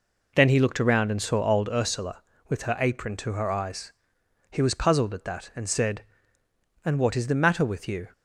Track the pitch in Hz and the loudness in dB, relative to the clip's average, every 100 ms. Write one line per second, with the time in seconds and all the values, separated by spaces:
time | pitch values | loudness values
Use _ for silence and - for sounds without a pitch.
0 | _ _ _ - 135 135 131 - 117 113 | _ _ _ 4 6 6 2 2 2 2
1 | 107 104 - 110 101 104 104 120 113 - | 2 -4 -2 -2 2 0 0 -2 -2 -4
2 | 90 - _ _ _ 135 - 117 127 123 | -8 -10 _ _ _ -6 -4 0 -2 -2
3 | 117 101 110 101 107 98 95 92 - _ | -8 -6 -6 -4 -2 -2 -4 -8 -14 _
4 | _ _ _ _ _ - 135 - 170 151 | _ _ _ _ _ 0 0 2 2 4
5 | 107 101 - 90 - - 107 - 110 104 | 2 -4 -8 -10 -10 -10 -4 0 -2 -2
6 | - _ _ _ _ _ _ _ 165 143 | -12 _ _ _ _ _ _ _ -4 2
7 | 120 127 120 139 165 170 131 98 - 95 | 2 0 0 2 2 2 0 -2 -4 -6
8 | 87 _ | -8 _